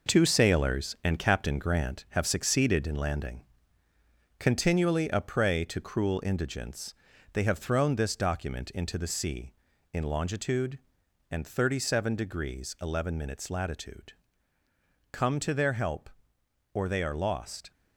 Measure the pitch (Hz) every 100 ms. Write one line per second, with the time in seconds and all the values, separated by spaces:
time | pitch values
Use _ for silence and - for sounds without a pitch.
0 | - 165 165 - 110 82 69 64 - -
1 | 87 82 - 98 - 71 85 85 65 69
2 | - 92 - - - 131 131 85 73 73
3 | 73 73 - 62 _ _ _ _ _ _
4 | _ _ _ _ - 120 180 175 175 160
5 | 160 101 - - 107 85 82 - - -
6 | 101 92 95 92 80 - 60 - - -
7 | _ - - 104 101 95 - 123 147 117
8 | 110 - 95 85 71 64 64 - 85 90
9 | 85 - 87 64 60 _ _ _ _ 85
10 | 76 76 87 107 - 127 131 135 _ _
11 | _ _ _ 85 76 - 127 135 - 120
12 | 110 110 101 87 71 64 64 - 82 80
13 | 82 80 69 67 - 90 92 - - -
14 | - - _ _ _ _ _ _ _ _
15 | _ - 123 143 - 143 143 117 95 76
16 | - - _ _ _ _ _ 104 92 95
17 | 82 73 101 73 - - - _ _